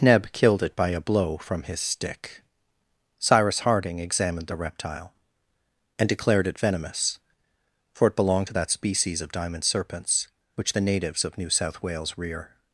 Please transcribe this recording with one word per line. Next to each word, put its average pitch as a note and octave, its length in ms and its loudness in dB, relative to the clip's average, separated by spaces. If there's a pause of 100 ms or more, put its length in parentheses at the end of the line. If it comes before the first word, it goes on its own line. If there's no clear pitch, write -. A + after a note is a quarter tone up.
Neb A#2+ 280 8
killed G#2 320 4
it E2+ 120 -4
by F2+ 140 2
a F2 100 -2
blow F2 380 0
from E2+ 260 -6
his - 160 -8
stick. - 640 -8 (760)
Cyrus G#2+ 400 4
Harding F#2+ 400 0
examined E2+ 480 -2
the E2+ 80 -6
reptile, E2 580 -8 (880)
and A2 100 2
declared G2+ 380 2
it F2+ 100 -6
venomous, F2+ 640 -2 (720)
for - 140 2
it G2+ 80 0
belonged F#2+ 320 2
to - 80 -12
that F2 180 -2
species F#2 520 -2
of D#2 100 -10
diamond E2+ 320 -6
serpents - 640 -2 (260)
which - 200 -4
the G#2 100 0
natives G2 420 0
of F2 160 -6
New F2 100 -6
South - 320 -2
Wales E2 360 -6
rear. E2 400 -8 (160)